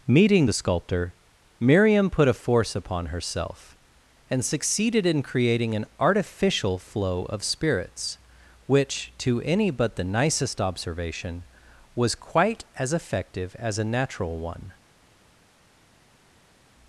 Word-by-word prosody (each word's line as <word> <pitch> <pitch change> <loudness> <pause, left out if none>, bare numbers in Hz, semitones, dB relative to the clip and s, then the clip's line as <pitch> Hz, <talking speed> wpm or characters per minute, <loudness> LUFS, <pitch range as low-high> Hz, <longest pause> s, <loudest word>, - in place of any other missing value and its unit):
Meeting 180 - +7
the - - +2
sculptor, 90 0 -2 0.5
Miriam 195 - +6
put 150 -6 +4
a - - +6
force 115 -5 0
upon 90 -2 -6
herself 85 +2 -7 0.5
and 130 -3 0
succeeded 210 - +1
in 155 -6 +2
creating 120 -3 0
an 105 +1 -4
artificial 185 - +1
flow 90 -2 -4
of 105 -1 -7
spirits, - - -2 0.5
which, 140 +1 +1
to 120 -2 0
any 185 +5 +1
but 120 -6 -2
the 95 - -3
nicest 135 - 0
observation, 85 -1 -6 0.5
was 120 -6 +2
quite 205 - +1 0.2
as 130 +4 -2
effective 100 - -5
as 110 -2 -4
a 110 - -2
natural 110 -8 -3
one. 85 +3 -11
120 Hz, 115 wpm, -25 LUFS, 90-155 Hz, 0.5 s, Meeting